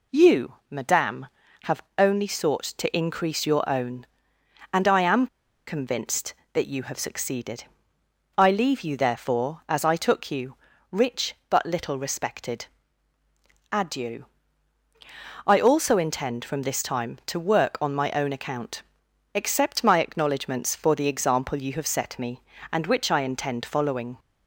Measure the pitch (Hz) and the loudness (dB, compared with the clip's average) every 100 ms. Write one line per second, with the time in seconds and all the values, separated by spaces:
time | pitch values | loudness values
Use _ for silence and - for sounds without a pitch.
0 | _ 277 349 175 - - _ 143 127 175 | _ 6 8 8 -2 -12 _ -8 2 2
1 | 123 127 135 _ _ _ - 160 _ - | 2 -6 -14 _ _ _ -4 -4 _ 2
2 | 196 202 202 - 160 131 - - - 170 | 4 4 -2 0 0 0 -4 -6 -2 0
3 | 165 - 165 151 151 147 - 135 123 127 | -2 -2 -4 -2 0 0 2 -2 -2 -8
4 | - _ _ _ _ _ - 185 190 190 | -14 _ _ _ _ _ -4 0 4 4
5 | 175 220 254 _ _ _ - 156 127 120 | 4 2 2 _ _ _ -8 -6 -2 -4
6 | 110 - - - _ 160 143 139 123 139 | -2 -6 -6 -16 _ -2 -2 -4 -6 -8
7 | - - - 127 117 117 - _ _ _ | -6 -6 -6 -6 -6 -12 -14 _ _ _
8 | _ _ _ - 190 196 254 269 165 135 | _ _ _ 4 4 6 2 0 -2 0
9 | 131 117 - 120 127 165 - 151 160 165 | 0 0 -2 -2 -2 -6 -4 0 2 2
10 | - - - 143 127 - _ _ _ 185 | 0 0 -2 -8 -8 -14 _ _ _ 0
11 | 262 - - - _ - 165 170 - 139 | 0 0 -8 -8 _ 0 2 -4 -4 -6
12 | 135 - 120 - - 117 - _ _ _ | -6 -4 -6 -6 -10 -10 -10 _ _ _
13 | _ _ _ _ _ _ _ 208 175 139 | _ _ _ _ _ _ _ -4 -4 -4
14 | 120 117 131 _ _ _ _ _ _ _ | -6 -8 -16 _ _ _ _ _ _ _
15 | - - - - - 202 220 311 - 208 | -20 -20 -18 -4 4 6 6 4 2 2
16 | 160 - 135 120 - 143 135 - - 127 | 2 -4 -6 -6 -6 -4 -4 -4 -4 -4
17 | 117 139 - 175 170 214 139 - 147 143 | -4 -10 -8 -6 2 2 2 0 -2 -2
18 | 143 - 143 135 - 123 110 - _ _ | 0 0 -2 -4 -8 -8 -8 -14 _ _
19 | _ _ _ 202 - - 277 - 226 170 | _ _ _ -4 -2 0 0 4 4 4
20 | - - 151 139 - 127 - - 160 147 | 2 0 0 0 -4 -4 -4 0 0 2
21 | 143 135 143 127 131 147 135 139 - - | 0 0 0 0 0 -6 -4 -4 -4 -4
22 | - - 123 123 _ - - 165 160 254 | -4 -6 -8 -8 _ -20 -6 -4 0 -2
23 | - 160 131 131 139 120 - 151 147 127 | 2 0 0 -4 -4 -6 -2 0 0 -2
24 | 120 123 _ _ | -8 -12 _ _